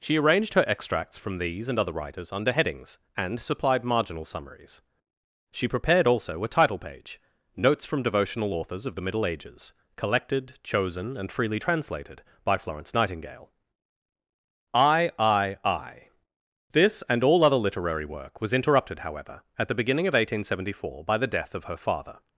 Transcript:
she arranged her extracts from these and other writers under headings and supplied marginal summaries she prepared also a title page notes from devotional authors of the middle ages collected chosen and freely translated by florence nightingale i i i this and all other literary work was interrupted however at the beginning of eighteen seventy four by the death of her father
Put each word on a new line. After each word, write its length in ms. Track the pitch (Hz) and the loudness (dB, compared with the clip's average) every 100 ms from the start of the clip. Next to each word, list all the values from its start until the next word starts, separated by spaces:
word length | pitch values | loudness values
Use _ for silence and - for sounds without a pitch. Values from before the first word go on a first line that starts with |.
she 160 | - 156 | 0 2
arranged 380 | 151 185 220 | 4 4 4
her 100 | 190 127 | 2 2
extracts 520 | 104 - 82 82 - | 0 0 -2 -2 -8
from 180 | 107 92 | -6 -4
these 320 | 87 87 120 | -4 -4 -2
and 80 | 113 | 0
other 140 | 90 | 0
writers 420 | 78 73 90 85 | -2 -8 -10 -8
under 180 | 98 110 | -2 0
headings 480 | 127 127 69 65 - _ - | 0 -2 -4 -14 -18 _ -6
and 220 | 92 117 | -4 -4
supplied 440 | - 151 139 127 | -4 -2 2 2
marginal 420 | 120 117 110 82 | 2 0 0 -6
summaries 560 | 80 85 69 - 82 - _ _ _ _ _ _ _ | -8 -10 -12 -18 -16 -16 _ _ _ _ _ _ _
she 160 | - 123 | -6 -2
prepared 400 | 120 - 180 127 | -2 2 4 4
also 380 | 120 - 82 | 2 0 -6
a 40 | 110 | -2
title 300 | - 147 95 | 4 4 2
page 420 | 82 69 - - _ _ _ - | -8 -14 -18 -20 _ _ _ 0
notes 280 | 120 147 | 2 2
from 180 | - 147 | -2 -2
devotional 500 | 120 101 98 120 107 | 2 2 2 0 -2
authors 340 | 85 78 92 123 | -2 -4 -6 -6
of 80 | |
the 60 | 87 | -6
middle 260 | 92 107 98 | -4 -2 -2
ages 460 | 80 - 71 - _ _ - | -4 -10 -14 -16 _ _ -6
collected 560 | 104 123 - 135 131 - | -2 -2 0 -4 -4 -18
chosen 540 | - 104 92 87 104 131 | -2 0 0 -4 -8 -6
and 160 | 95 | -6
freely 260 | - 113 107 | -2 -2 0
translated 640 | - 165 147 76 71 - _ _ | 0 -2 -2 -8 -8 -18 _ _
by 140 | - 95 | 0 0
florence 340 | - 76 73 | -2 -10 -4
nightingale 580 | 117 104 85 76 123 - _ _ _ _ _ _ _ _ _ _ _ _ | 0 0 -2 -10 -14 -20 _ _ _ _ _ _ _ _ _ _ _ _
i 360 | 120 143 156 170 - | 4 6 4 0 2
i 380 | 110 104 98 98 | 4 4 2 0
i 440 | 104 85 62 - - _ _ _ _ _ _ | -2 -2 -6 -18 -20 _ _ _ _ _ _
this 320 | 147 202 - - | 4 4 2 0
and 140 | 120 | 2
all 220 | 127 175 | 6 6
other 180 | 151 135 | 6 6
literary 440 | 101 - 87 80 76 | 2 0 -2 -2 -6
work 360 | 76 67 - | -10 -12 -6
was 100 | 107 | 0
interrupted 480 | 127 139 139 - 82 | 0 4 4 2 -10
however 440 | 82 73 - - _ - | -8 -10 -12 -18 _ -4
at 80 | 110 | -2
the 100 | 107 | 0
beginning 300 | 117 139 190 | 0 0 2
of 80 | 135 | 2
eighteen 260 | 110 107 | 2 -2
seventy 400 | 101 92 95 98 | -2 -4 -4 -6
four 220 | 80 67 | -10 -8
by 140 | 80 110 | -2 0
the 100 | 123 | 0
death 260 | 92 78 | -2 -4
of 120 | 92 90 | -10 -8
her 120 | 85 | -6
father 400 | - 80 - - _ | -2 -4 -6 -20 _